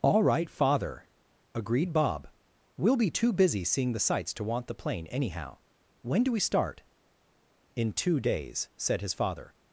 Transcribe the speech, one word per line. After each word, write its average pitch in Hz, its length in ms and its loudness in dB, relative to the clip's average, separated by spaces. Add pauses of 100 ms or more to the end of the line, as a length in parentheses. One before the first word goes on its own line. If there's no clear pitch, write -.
"All 185 200 4
right, 143 260 2
father," 107 600 0 (440)
agreed 123 400 0
Bob. 117 340 0 (500)
"We'll 202 180 2
be 226 160 2
too 233 220 0
busy 147 320 2
seeing 127 260 0
the 113 80 -2
sights - 360 -2
to 107 100 -4
want 117 240 -4
the 135 120 -8
plane, 95 280 -4
anyhow. 82 500 -4 (440)
When 151 200 0
do 254 80 2
we 226 80 0
start?" 131 440 0 (920)
"In 113 160 0
two 156 300 0
days," 82 560 -2
said 101 240 -2
his 98 120 -6
father. 90 420 -4 (180)